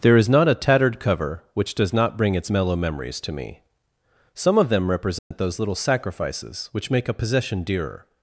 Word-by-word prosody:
There 120 0 +8
is 110 -2 +5
not 145 +6 +6
a 145 - +5
tattered 130 -1 +3
cover 80 -4 -2
which 100 0 -2
does 105 -5 0
not 115 -1 +1
bring 105 -4 +2
its 90 +1 -3
mellow 95 -3 +1
memories 75 -7 -5
to - - -7
me. - - -11 0.7
Some 185 +4 +2
of 210 - +5
them 95 -5 +1
represent 90 0 -4
those 90 0 -3
little 105 -3 -2
sacrifices 120 - -3
which 105 +3 -6
make 125 -1 0
a - - +1
possession 115 -5 -2
dearer. 90 -7 -5
105 Hz, 195 wpm, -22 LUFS, 90-120 Hz, 0.7 s, There